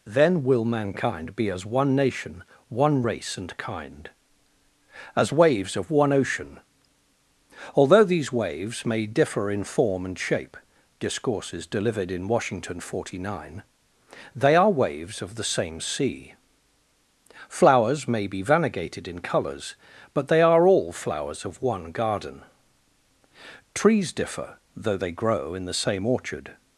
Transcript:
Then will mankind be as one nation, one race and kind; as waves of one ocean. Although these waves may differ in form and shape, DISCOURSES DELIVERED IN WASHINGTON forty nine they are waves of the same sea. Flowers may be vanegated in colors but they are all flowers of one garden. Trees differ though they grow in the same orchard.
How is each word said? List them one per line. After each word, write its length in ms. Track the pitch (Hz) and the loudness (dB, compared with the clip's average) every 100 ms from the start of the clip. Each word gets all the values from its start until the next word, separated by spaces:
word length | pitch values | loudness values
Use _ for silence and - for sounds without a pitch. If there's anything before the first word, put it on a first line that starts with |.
Then 380 | - 113 160 180 | -2 4 6 4
will 220 | 127 123 | 4 4
mankind 680 | 117 117 101 95 123 85 82 | 4 0 -4 -2 -2 -2 -8
be 140 | - 104 | -2 -2
as 160 | 90 | -2
one 300 | 101 123 139 | -2 0 4
nation, 480 | 135 131 - - 87 - - _ | 4 2 0 -12 -14 -18 -20 _
one 340 | 113 151 139 | 2 4 4
race 360 | 117 82 - - | 2 -2 -6 -8
and 200 | 87 - | -10 -10
kind; 520 | - 92 73 71 78 _ _ _ _ _ _ _ _ - - - | -8 -8 -10 -16 -20 _ _ _ _ _ _ _ _ -20 -4 0
as 160 | 117 | 0
waves 420 | 139 165 110 95 | 6 6 4 -2
of 160 | 104 92 | -6 0
one 220 | 147 143 | 2 4
ocean. 480 | 139 127 - - - _ _ _ _ _ _ _ _ _ - - | 4 2 -4 -8 -16 _ _ _ _ _ _ _ _ _ -20 -2
Although 300 | - 139 202 | 4 8 8
these 260 | 196 180 135 | 8 2 0
waves 540 | 120 95 76 104 120 | -2 -2 -4 -8 -6
may 220 | 120 113 107 | -2 -2 -2
differ 440 | 123 151 127 101 | 0 0 0 -2
in 140 | 101 | -4
form 400 | 95 - 120 92 | -2 0 0 0
and 120 | 92 90 | -6 -6
shape, 400 | - 131 65 - _ _ _ _ | -4 -4 -4 -18 _ _ _ _
DISCOURSES 640 | 107 - - 98 - 87 - | -6 -4 -4 -4 -8 -12 -6
DELIVERED 440 | 110 110 107 90 | -2 0 -2 -4
IN 160 | 90 95 | -6 -2
WASHINGTON 540 | 117 - 98 - 90 | -2 -2 -8 -8 -10
forty 460 | - 104 - 92 95 | -8 -8 -8 -8 -8
nine 360 | 92 76 87 - _ _ _ _ - - | -8 -12 -16 -18 _ _ _ _ -20 -18
they 200 | 127 139 | 2 6
are 160 | 165 208 | 6 6
waves 500 | 156 95 73 87 - | 4 0 0 -10 -10
of 140 | 98 | -10
the 80 | 110 | -6
same 380 | 101 - 82 80 | -4 -4 -4 -6
sea. 540 | - - 131 69 65 - _ _ _ _ _ _ _ _ _ - - | -8 -2 -2 -4 -16 -20 _ _ _ _ _ _ _ _ _ -20 -16
Flowers 580 | - 170 131 110 147 127 | 6 6 8 4 0 -2
may 220 | 113 98 | -2 -2
be 140 | 95 | -4
vanegated 680 | 95 160 143 98 82 - 90 | 2 2 2 -4 -8 -10 -12
in 100 | 87 | -10
colors 560 | - 160 82 69 - - - - - | -2 -2 -2 -8 -14 -16 -20 -20 -6
but 160 | 151 135 | -6 2
they 120 | 160 | 4
are 260 | 165 165 180 | 6 6 6
all 260 | 185 87 | 6 2
flowers 520 | 90 - 78 73 76 | -6 -6 -4 -6 -8
of 180 | 101 87 | -10 -4
one 280 | 127 98 82 | -4 -4 -6
garden. 520 | 80 110 101 78 67 - _ _ _ _ _ _ _ _ _ - - _ | -2 -2 -2 -6 -14 -20 _ _ _ _ _ _ _ _ _ -20 -20 _
Trees 360 | - 208 220 165 | -8 -2 -2 -4
differ 480 | - - - 65 - _ | -8 -8 -10 -14 -18 _
though 220 | - 107 95 | -10 -6 -4
they 140 | 92 | -6
grow 440 | 82 113 101 71 | -4 -4 -2 -4
in 100 | 92 | -8
the 80 | 90 | -8
same 340 | 87 - 101 104 | -4 -4 -4 -2
orchard. 500 | 120 - 69 69 - _ | -4 -4 -12 -14 -20 _